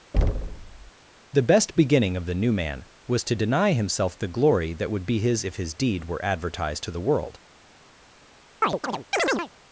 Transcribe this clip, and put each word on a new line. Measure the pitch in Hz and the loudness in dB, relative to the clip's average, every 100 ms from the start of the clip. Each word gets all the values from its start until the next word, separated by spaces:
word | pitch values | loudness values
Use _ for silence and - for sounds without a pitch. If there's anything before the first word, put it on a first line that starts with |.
| - - - - - - - - - - - - - | 2 2 2 0 -6 -10 -14 -18 -20 -20 -20 -20 0
The | 143 | 0
best | 120 202 - - | 6 4 4 2
beginning | 139 143 98 90 | 4 4 4 0
of | 87 | -2
the | |
new | 90 117 | 0 2
man | 101 80 67 - - - | 2 -2 -6 -12 -18 -2
was | 123 - | -2 0
to | 113 | 0
deny | 110 139 208 | 2 2 2
himself | 131 101 - 95 - | 2 0 0 -2 -2
the | 95 | -6
glory | 98 147 104 82 | 2 4 4 0
that | 82 - | -2 -2
would | 104 90 | -2 -2
be | 113 | 0
his | 117 117 | 2 0
if | 95 - | -2 -6
his | 85 | -8
deed | - 131 92 82 | -2 0 0 -4
were | 85 | -4
advertised | 95 90 85 - 78 76 | -2 -2 -4 -4 -6 -4
to | - | -8
the | 85 | -4
world. | 101 131 76 - - - - - - - - - - - - - - - - 220 - 427 554 381 320 - - | -2 -2 -2 -12 -20 -20 -20 -20 -20 -20 -20 -20 -20 -20 -20 -4 -2 -2 -4 -8 -4 -2 0 0 -4 -14 -20